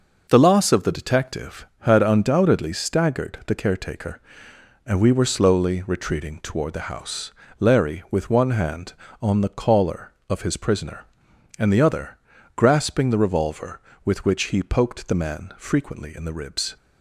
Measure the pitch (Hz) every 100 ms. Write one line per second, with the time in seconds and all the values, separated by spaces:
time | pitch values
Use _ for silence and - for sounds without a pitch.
0 | _ _ _ 123 160 202 - 107 95 85
1 | - 127 127 - 62 - - _ - 110
2 | 104 107 104 151 185 90 78 78 - 160
3 | 165 131 - - - 139 107 92 - -
4 | 85 - _ - - - - _ - 95
5 | 117 127 127 - 95 92 90 92 90 90
6 | - 80 78 78 - 82 76 - - 65
7 | - - - _ - - 101 127 76 82
8 | - 101 - 117 127 117 80 82 95 -
9 | - - 107 101 101 - - 110 90 -
10 | - _ _ 98 - - - 101 73 -
11 | - _ _ _ _ - 107 101 - 73
12 | 69 - _ - _ - 117 151 - -
13 | 131 110 104 87 78 78 90 85 _ _
14 | - 98 101 92 - 98 - - 123 -
15 | - 90 78 78 87 - - 147 - -
16 | 76 82 80 80 69 - - - _ _